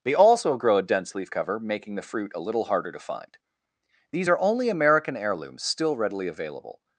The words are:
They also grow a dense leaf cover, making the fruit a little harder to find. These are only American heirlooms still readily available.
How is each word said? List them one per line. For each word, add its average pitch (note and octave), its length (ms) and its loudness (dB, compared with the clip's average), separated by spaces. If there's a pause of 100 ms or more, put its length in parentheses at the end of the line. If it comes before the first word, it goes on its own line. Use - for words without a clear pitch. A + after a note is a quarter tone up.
They C3 100 0
also F#3+ 440 6
grow A2+ 220 4
a F#2+ 60 4
dense F#2+ 320 -2
leaf F#2+ 160 -6
cover, F#2 300 -4
making G#2+ 360 -6
the F#2 80 -6
fruit G#2 320 -6
a E2+ 60 -8
little A2 240 -2
harder F2 280 -2
to D2+ 60 -14
find. - 380 -12 (760)
These F3 160 -2
are F3 120 4
only A#3 300 0
American D3+ 480 2
heirlooms F2 460 -4
still D#3 340 -2
readily G2 300 -2
available. D2+ 540 -10 (180)